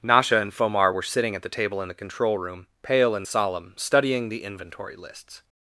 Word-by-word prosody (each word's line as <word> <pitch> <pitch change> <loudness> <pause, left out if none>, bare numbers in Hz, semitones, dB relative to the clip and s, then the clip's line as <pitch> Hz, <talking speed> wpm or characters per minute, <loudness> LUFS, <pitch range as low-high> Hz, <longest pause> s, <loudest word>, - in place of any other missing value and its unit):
Nasha 120 +2 +6
and 100 -2 0
Fomar 100 -3 +3
were 95 0 -3
sitting 115 -4 -1
at 95 - -8
the - - -8
table 100 -2 -3
in 95 - -8
the 90 - -11
control 100 +3 -2
room, 90 0 -10 0.2
pale 125 -5 +3
and 95 -1 -8
solemn, 90 -4 -2
studying 130 -4 +2
the 110 0 -8
inventory 95 -4 -12
lists. - - -17
100 Hz, 200 wpm, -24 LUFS, 95-115 Hz, 0.2 s, Nasha